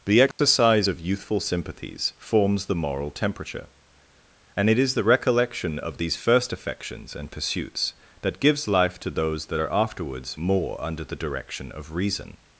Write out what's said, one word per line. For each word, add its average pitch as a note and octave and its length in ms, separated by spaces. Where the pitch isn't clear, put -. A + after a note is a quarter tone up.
The G#2 160
exercise A2+ 680
of E2+ 140
youthful F#2+ 400
sympathies - 760
forms G2+ 500
the F#2+ 80
moral D2 360
temperature; - 560
and G2+ 140
it A2+ 100
is C3 140
the A2 100
recollection A#2+ 760
of D#2+ 200
these E2 180
first A#2+ 380
affections - 640
and C#2+ 120
pursuits, - 680
that F#2+ 180
gives C#3+ 300
life F2+ 320
to - 80
those D#2 380
that D#2+ 120
are D#2 140
afterwards D#2+ 640
more E2+ 480
under D#2+ 180
the D#2 140
direction C#2 560
of D2+ 200
reason. F#2 440